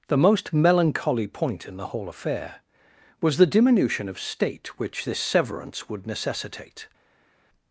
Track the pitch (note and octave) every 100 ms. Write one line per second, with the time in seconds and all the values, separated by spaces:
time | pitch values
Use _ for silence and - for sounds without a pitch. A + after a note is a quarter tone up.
0 | _ C#3 E3+ G#3+ - D3+ E3 F3+ E3 -
1 | - A#2+ G#2 - D3+ F2+ - F#2+ - A#2
2 | F#2+ - D#3+ A2+ D2+ - _ _ _ _
3 | _ _ D#3+ C#3 F3 G3+ B3+ A#3 B2+ -
4 | G2+ F#2 - - F#3 - - - A2 -
5 | - - - F3+ B2+ - - - - G#2
6 | G2+ G#2 - A#2 A2 - - - - _
7 | _ _ _ _ _ _ _